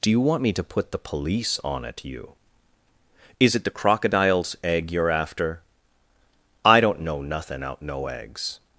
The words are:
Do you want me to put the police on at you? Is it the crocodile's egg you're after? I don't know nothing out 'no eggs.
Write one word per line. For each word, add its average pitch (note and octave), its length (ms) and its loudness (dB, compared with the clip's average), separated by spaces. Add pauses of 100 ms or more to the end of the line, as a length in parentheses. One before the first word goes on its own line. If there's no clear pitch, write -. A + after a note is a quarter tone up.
Do - 80 0
you A2+ 100 4
want C#3+ 220 2
me A#2 140 0
to F2+ 100 -2
put - 280 -4
the - 60 -8
police D#2+ 640 -4
on C#2 220 -6
at - 220 -14
you? B1+ 260 -12 (1040)
Is B2 160 6
it A2+ 120 -2
the F#2+ 40 -2
crocodile's G2 920 2
egg E2+ 260 0
you're E2+ 200 0
after? D#2+ 500 -4 (1040)
I A2+ 160 10
don't G#2 200 2
know D#2+ 200 -4
nothing C#2+ 420 -8
out C2+ 200 -10
'no C#2 260 -8
eggs. - 520 -10 (180)